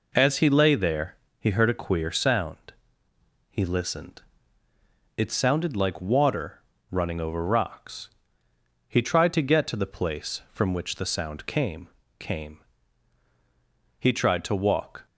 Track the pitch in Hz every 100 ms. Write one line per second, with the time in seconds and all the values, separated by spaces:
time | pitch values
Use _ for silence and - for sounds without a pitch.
0 | _ - 139 - 156 139 151 135 90 78
1 | 80 _ _ _ 113 98 113 117 - 87
2 | 80 - 135 117 80 - - _ _ _
3 | _ _ _ _ _ - 90 90 87 78
4 | - - _ _ _ _ _ _ _ _
5 | _ - 110 - 127 151 170 104 95 92
6 | 92 127 143 87 73 - _ _ _ 92
7 | 85 85 80 82 87 113 85 - - -
8 | - _ _ _ _ _ _ _ _ -
9 | - 165 170 165 135 156 - 107 98 -
10 | 87 76 - - - - 98 90 - -
11 | - - 78 76 - 151 120 82 87 _
12 | _ _ - 82 76 78 _ _ _ _
13 | _ _ _ _ _ _ _ _ _ _
14 | 131 123 110 90 - 98 101 85 - -
15 | -